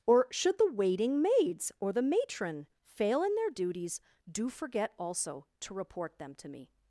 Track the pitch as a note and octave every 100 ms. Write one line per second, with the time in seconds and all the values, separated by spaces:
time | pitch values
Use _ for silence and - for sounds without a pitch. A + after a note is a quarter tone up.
0 | - A#3+ B3+ - F4+ F#4+ G#4 G#3+ F#3+ F#3
1 | A#3 C#4+ F4 B4+ D#4 E3 - - G3 G#3+
2 | C4 F#4+ C#5 - F3+ D3+ D3 _ _ -
3 | G#3 C4+ G4 G#4 A4 A#3+ F3+ F3+ F3 -
4 | _ _ - E3 A#3+ - D4+ A3 A3 -
5 | F3 F3 E3+ C#3 - _ - F#3+ F3 -
6 | D#3+ _ C#3 C#3 D3+ C#3 B2+ _ _